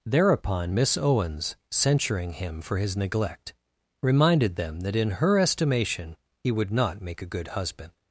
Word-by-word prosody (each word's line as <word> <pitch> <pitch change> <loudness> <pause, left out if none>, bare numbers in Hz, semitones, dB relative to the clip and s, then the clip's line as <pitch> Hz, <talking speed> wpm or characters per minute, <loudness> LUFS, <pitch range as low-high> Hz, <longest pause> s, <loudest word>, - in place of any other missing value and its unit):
Thereupon 110 - +2
Miss 125 +3 +4
Owens, 85 - 0
censuring 110 -11 +2
him 80 -3 -8
for 95 +4 -4
his 100 -1 -2
neglect, 100 +2 -4 0.5
reminded 135 - +4
them 80 -1 -6
that 100 +3 -4
in 110 -2 +1
her 180 - +3
estimation 120 - +1 0.3
he 125 - +1
would 110 -3 -2
not 110 -3 -1
make 85 0 -10
a 95 - -9
good 85 -1 -7
husband. 85 -2 -7
100 Hz, 155 wpm, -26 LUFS, 90-130 Hz, 0.5 s, Miss